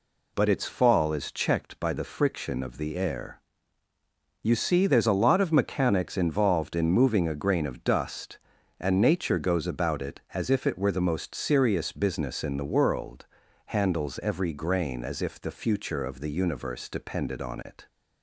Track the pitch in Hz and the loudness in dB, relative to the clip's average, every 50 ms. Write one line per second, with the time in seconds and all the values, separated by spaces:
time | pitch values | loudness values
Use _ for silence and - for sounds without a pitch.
0 | _ _ _ _ _ _ _ - 104 101 98 - - - - - 127 120 113 87 | _ _ _ _ _ _ _ 0 2 2 2 0 0 -10 -2 4 4 6 6 6
1 | 78 78 78 73 - - _ - - - 131 98 - _ - _ - 82 78 69 | 4 2 0 -4 -4 -8 _ -4 -2 0 0 -2 -2 _ -10 _ -4 -2 -2 -2
2 | 76 - - - 147 139 - - - - 67 64 65 64 62 69 76 78 73 87 | -6 -8 -2 0 0 0 0 -4 -6 -4 -4 -4 -4 -6 -6 -6 -6 -4 -2 -2
3 | 95 82 69 60 50 52 - _ _ _ _ _ _ _ _ _ _ _ _ _ | -2 -2 -2 -4 -8 -10 -14 _ _ _ _ _ _ _ _ _ _ _ _ _
4 | _ _ _ _ _ _ _ _ - 117 120 - - - 180 180 190 185 143 120 | _ _ _ _ _ _ _ _ 2 2 2 2 2 2 2 4 4 6 4 4
5 | - 113 101 95 110 127 165 190 196 160 160 139 - - - - 135 123 101 92 | 4 4 2 4 4 4 4 4 2 4 2 2 2 2 -2 0 2 2 2 2
6 | 87 - - 95 90 82 76 98 104 98 90 82 78 - - 85 80 82 90 110 | 0 -2 -2 0 0 0 2 2 2 4 4 2 0 -2 -2 0 2 4 4 4
7 | 131 127 110 98 85 82 78 76 85 98 95 85 76 71 64 65 _ 120 110 82 | 4 4 4 2 2 2 -2 0 0 0 2 2 0 -4 -6 -4 _ 0 0 0
8 | 67 - - - - _ - - _ _ _ _ _ _ _ _ - 98 95 95 | -2 -4 -8 -12 -12 _ -18 -20 _ _ _ _ _ _ _ _ -2 0 2 4
9 | 107 131 175 - - - 104 85 90 90 87 85 73 85 76 - 87 82 78 67 | 4 4 4 2 0 -2 -2 0 2 0 0 0 0 -4 -2 -2 -2 -2 0 -2
10 | 69 69 - - _ _ - 95 85 117 135 131 - 143 - - 98 101 85 90 | -4 -8 -10 -12 _ _ -6 -4 0 0 0 0 0 -4 -2 0 0 0 2 2
11 | 90 87 82 78 - - - - - - 151 139 135 117 101 85 - - - - | 0 0 0 -2 -4 -10 -10 -8 -2 0 2 2 4 4 2 0 -2 -4 -4 -2
12 | 101 98 - - 73 65 - - - 73 69 69 71 71 92 139 143 110 76 62 | -2 -2 0 -2 -4 -4 -4 -4 -4 -4 -2 -2 -4 -2 0 2 2 2 0 -2
13 | 57 55 60 - - _ _ _ _ _ _ _ _ - - 104 101 95 82 82 | -4 -8 -14 -18 -20 _ _ _ _ _ _ _ _ -2 0 2 2 2 2 2
14 | 73 69 - - - 104 90 85 95 85 76 73 78 85 92 92 85 69 64 62 | -2 -2 -4 -4 -4 -4 -2 0 -2 -2 -2 -2 -2 0 0 0 0 -2 -4 -4
15 | 58 65 73 - 92 82 - - - 78 - - - 117 104 101 - - 85 71 | -4 -6 -4 -4 -4 -6 -6 -6 -8 -8 -8 -4 -2 -2 -2 -2 -4 -6 -4 -4
16 | 65 65 - 64 69 78 73 85 95 87 73 64 - 64 62 - - - - 76 | -4 -6 -6 -6 -6 -4 -2 0 0 0 -2 -2 -6 -8 -8 -8 -10 -8 -8 -10
17 | - - - 90 73 62 64 62 67 62 58 57 57 - - - - _ _ _ | -8 -4 -4 -4 -2 -2 -4 -6 -6 -8 -8 -8 -10 -14 -16 -18 -20 _ _ _
18 | _ _ _ _ | _ _ _ _